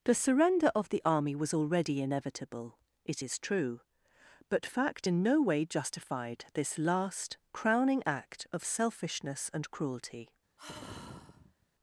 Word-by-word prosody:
The 245 Hz, -, +6 dB
surrender 305 Hz, +7 st, +5 dB
of 215 Hz, -1 st, 0 dB
the 205 Hz, -, -1 dB
army 150 Hz, -3 st, +3 dB
was 155 Hz, +1 st, -2 dB
already 155 Hz, -2 st, +1 dB
inevitable, 135 Hz, -4 st, -5 dB, 0.3 s
it 150 Hz, -4 st, -4 dB
is 130 Hz, -2 st, -3 dB
true, 130 Hz, -, -2 dB, 0.7 s
but -, -, 0 dB
fact 255 Hz, -7 st, -1 dB
in 175 Hz, 0 st, +3 dB
no 280 Hz, +7 st, +5 dB
way 155 Hz, -, +3 dB
justified 135 Hz, -7 st, -5 dB
this 150 Hz, +1 st, -2 dB
last, 180 Hz, +4 st, -1 dB
crowning 255 Hz, +4 st, +3 dB
act -, -, -3 dB
of -, -, -5 dB
selfishness 170 Hz, -11 st, -2 dB
and 155 Hz, -1 st, -5 dB
cruelty. 125 Hz, -5 st, -7 dB
160 Hz, 125 wpm, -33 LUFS, 140-220 Hz, 0.7 s, The